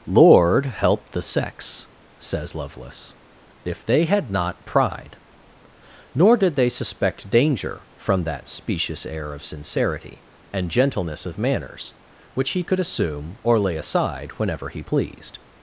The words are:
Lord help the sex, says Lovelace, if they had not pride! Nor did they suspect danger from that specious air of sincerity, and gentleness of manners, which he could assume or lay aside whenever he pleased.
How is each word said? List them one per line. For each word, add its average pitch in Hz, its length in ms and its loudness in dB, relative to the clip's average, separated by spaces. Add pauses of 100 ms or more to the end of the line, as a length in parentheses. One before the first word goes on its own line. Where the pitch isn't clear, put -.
Lord 107 600 8
help 101 460 0
the 87 100 -4
sex, - 680 -4 (300)
says - 380 -6
Lovelace, 71 600 -10 (480)
if - 220 -6
they 147 200 2
had 160 260 -2
not 90 340 -2
pride! - 520 0 (960)
Nor 202 240 6
did 175 180 2
they 123 140 4
suspect - 600 -2
danger 120 680 0
from 95 280 0
that 76 240 -6
specious - 580 -4
air 76 280 -6
of 73 100 -10
sincerity, 80 800 -4 (280)
and 90 200 -4
gentleness 104 540 0
of 80 120 -8
manners, 107 560 -4 (400)
which 135 180 -2
he 185 120 -2
could 185 160 0
assume 80 640 -2
or 117 160 4
lay 95 160 0
aside 78 580 -2
whenever 82 360 -4
he 78 140 -8
pleased. - 580 -4 (240)